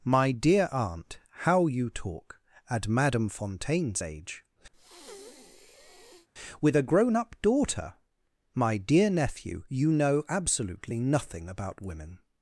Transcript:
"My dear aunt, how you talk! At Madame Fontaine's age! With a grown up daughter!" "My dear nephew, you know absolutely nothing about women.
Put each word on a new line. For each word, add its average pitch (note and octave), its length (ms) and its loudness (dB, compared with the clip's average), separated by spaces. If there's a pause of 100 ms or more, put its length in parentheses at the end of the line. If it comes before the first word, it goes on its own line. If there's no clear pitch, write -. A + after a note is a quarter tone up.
"My C3 280 4
dear D#3 420 2
aunt, F2 480 -6 (100)
how F3 380 2
you B2 220 -2
talk! - 500 -10 (300)
At A2 180 -2
Madame A#2 400 2
Fontaine's G#2+ 760 -4
age! D#2+ 440 -10 (2250)
With D3 140 4
a C#3+ 80 6
grown G3+ 320 4
up A#3 260 -4
daughter!" A#3 540 2 (580)
"My A2+ 240 0
dear D3+ 320 4
nephew, C3 600 -2
you C#3 240 0
know D3 360 2
absolutely A#2 680 -4
nothing A#2+ 500 -2
about F#2+ 320 -10
women. F2 380 -12 (240)